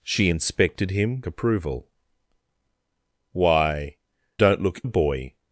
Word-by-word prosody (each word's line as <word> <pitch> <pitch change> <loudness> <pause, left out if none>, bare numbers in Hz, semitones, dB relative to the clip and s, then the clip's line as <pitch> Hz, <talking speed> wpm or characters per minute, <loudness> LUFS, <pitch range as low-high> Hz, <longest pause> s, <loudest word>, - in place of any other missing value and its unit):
She 100 -5 +2
inspected 85 +3 0
him 105 +6 -1
approval. 95 - -3 1.4
"Why, 75 -4 +2 0.4
don't 100 -1 +5
look 95 -2 -3
a - - -11
boy! 70 - -1
90 Hz, 100 wpm, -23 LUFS, 75-100 Hz, 1.4 s, don't